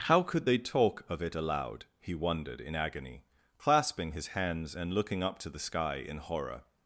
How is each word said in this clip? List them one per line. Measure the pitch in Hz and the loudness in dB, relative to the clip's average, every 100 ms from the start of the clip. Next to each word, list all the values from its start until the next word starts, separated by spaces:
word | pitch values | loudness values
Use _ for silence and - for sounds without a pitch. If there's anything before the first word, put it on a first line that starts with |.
"How | - 170 | 8 6
could | 180 165 | 6 2
they | 127 123 | 4 4
talk | 120 139 110 - - | 4 4 4 4 -8
of | 82 | -4
it | 85 | -2
aloud!" | 80 80 73 64 57 - _ | -2 0 -2 -2 -8 -16 _
he | - | -8
wondered | 82 85 82 69 60 | -2 0 0 -4 -10
in | 62 | -6
agony, | 80 78 76 65 60 _ _ _ _ | -4 -4 -4 -12 -16 _ _ _ _
clasping | - 151 - - 82 | 4 4 4 -4 -4
his | 76 - 95 | -4 -6 -2
hands | 90 82 78 | -2 -2 -4
and | 87 87 | -6 -2
looking | 98 104 95 | 0 0 -2
up | 92 - | -2 -4
to | 82 | -10
the | 73 | -8
sky | - 85 78 | -6 -2 -2
in | 69 65 76 | -4 -6 -10
horror. | - 80 64 62 - _ | -6 -4 -4 -10 -14 _